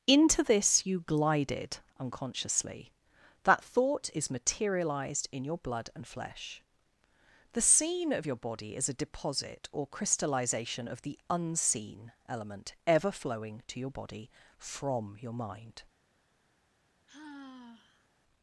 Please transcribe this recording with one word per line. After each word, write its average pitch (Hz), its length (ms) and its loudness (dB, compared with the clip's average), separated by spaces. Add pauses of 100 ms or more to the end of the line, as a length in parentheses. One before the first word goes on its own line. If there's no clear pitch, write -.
Into 302 340 8
this 208 440 4
you 185 160 0
glided 151 760 0 (220)
unconsciously. - 920 -4 (520)
That - 200 8
thought - 520 2
is - 160 -2
materialized 143 1000 -2
in 131 140 -8
your 160 140 -6
blood 117 360 -6
and 117 120 -14
flesh. - 560 -12 (920)
The 233 80 -2
seen 339 500 4
of 165 160 -2
your 139 100 0
body 110 420 -8
is 135 120 -2
a 139 140 -4
deposit - 720 -6
or 147 140 -4
crystallization 127 1000 -2
of 123 140 -10
the - 180 -10 (100)
unseen 120 840 -2 (160)
element 104 460 -8 (120)
ever 170 240 6
flowing 110 580 -6
to - 100 -10
your 135 120 -4
body 107 400 -12 (260)
from 113 600 -4
your 117 140 -8
mind. 113 500 -8 (2500)